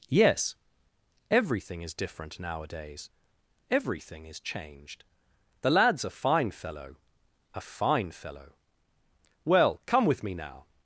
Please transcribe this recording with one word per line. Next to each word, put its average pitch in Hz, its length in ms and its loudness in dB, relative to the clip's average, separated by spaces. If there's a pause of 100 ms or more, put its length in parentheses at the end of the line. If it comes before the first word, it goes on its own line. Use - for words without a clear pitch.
"Yes, 170 460 4 (720)
everything 120 520 0
is 85 120 -10
different 78 460 -8
nowadays, 80 680 -8 (600)
everything 101 560 -2
is 80 140 -14
changed. 73 640 -12 (580)
The 127 80 2
lad's 185 340 4
a 98 60 -4
fine 135 420 0
fellow, 73 460 -12 (560)
a - 80 -6
fine 113 500 0
fellow! 71 420 -14 (920)
Well, 151 400 6
come 247 200 4
with 147 180 2
me 98 100 -2
now." 71 320 -10 (200)